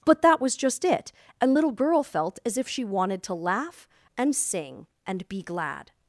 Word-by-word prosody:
But 315 0 +6
that 330 -3 +7
was 260 -3 +1
just 265 +2 -1
it, 345 -2 +1 0.3
and 250 +2 +5
Little 300 -1 +4
Girl 295 +5 +3
felt 165 -3 -3
as 235 +2 -1
if 260 - -1
she 260 -4 -4
wanted 190 -1 -1
to 185 - -5
laugh 185 - -3 0.3
and 270 +3 +2
sing 180 - -2 0.2
and 190 -1 -6
be 195 -1 -8
glad. 175 -1 -7
250 Hz, 195 wpm, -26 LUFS, 185-290 Hz, 0.3 s, that